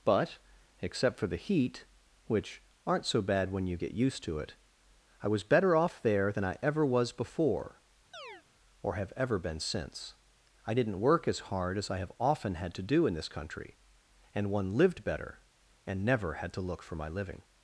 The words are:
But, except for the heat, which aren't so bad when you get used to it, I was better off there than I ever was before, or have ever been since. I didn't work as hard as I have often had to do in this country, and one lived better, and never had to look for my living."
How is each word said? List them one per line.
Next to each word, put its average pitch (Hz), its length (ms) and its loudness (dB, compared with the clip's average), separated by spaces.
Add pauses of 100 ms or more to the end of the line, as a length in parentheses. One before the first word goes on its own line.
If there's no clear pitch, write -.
But, 113 360 4 (420)
except - 380 0
for 107 80 0
the 87 100 -2
heat, 139 480 0 (400)
which - 360 0 (260)
aren't 175 180 0
so 123 160 2
bad 95 300 2
when 95 160 0
you 90 100 -2
get - 180 -4
used 127 300 0
to 78 160 -2
it, - 160 -8 (680)
I - 60 -2
was 104 160 2
better 175 320 6
off 160 260 2
there 101 300 4
than 101 140 -2
I 92 180 -2
ever 147 240 2
was 123 260 2
before, - 720 -2 (1000)
or 98 120 -2
have 98 220 -4
ever 127 220 0
been 82 200 -4
since. - 560 -6 (500)
I 110 80 -2
didn't 110 280 0
work 143 280 4
as - 240 -4
hard 92 260 0
as 101 120 -4
I 95 100 -2
have 90 200 -6
often 117 360 0
had 85 200 -6
to 95 80 -6
do 139 240 2
in 92 80 0
this 78 140 -6
country, - 480 -10 (580)
and 101 160 -2
one 101 260 0
lived 175 280 4
better, - 360 -6 (460)
and 98 180 -2
never 104 300 0
had - 200 -8
to 98 60 -4
look 90 220 -6
for - 120 -10
my 78 140 -6
living." 90 360 -8 (200)